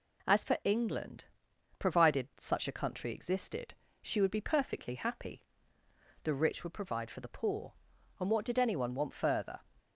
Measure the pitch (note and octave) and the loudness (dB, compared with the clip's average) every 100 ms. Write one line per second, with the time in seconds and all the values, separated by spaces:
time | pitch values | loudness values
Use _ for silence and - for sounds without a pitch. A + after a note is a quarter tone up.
0 | _ _ - G#3 - - G3 A3 A#3 C3+ | _ _ 2 4 4 0 2 0 0 -2
1 | - - - _ _ _ _ _ F#3 E3+ | -6 -12 -18 _ _ _ _ _ 2 6
2 | D#3+ C#3+ B2 - - - - - C#3 - | 6 4 -4 -4 0 0 0 -4 -4 -4
3 | B2 - - F#3 - - - - _ _ | -6 -4 -2 0 0 -2 -8 -16 _ _
4 | - G#3+ F#3+ G#3+ - D4+ - - - B2 | -2 2 2 2 0 0 0 -6 -6 -4
5 | - - - - _ _ _ _ _ _ | -4 -4 -12 -12 _ _ _ _ _ _
6 | _ _ - C3+ D3+ - E3 - F#3+ A#2 | _ _ -4 2 2 0 -8 -8 -4 -4
7 | A#2 - C3+ - A3 B2+ F#2 - _ _ | -4 -8 -10 -2 -2 -2 -6 -16 _ _
8 | _ _ F#3 A3 A3+ A#3+ A#3+ E3 B2 B2+ | _ _ 0 0 2 2 2 2 0 0
9 | D#3+ - D#3 A#2+ - - _ _ _ | -4 0 0 2 -2 -10 _ _ _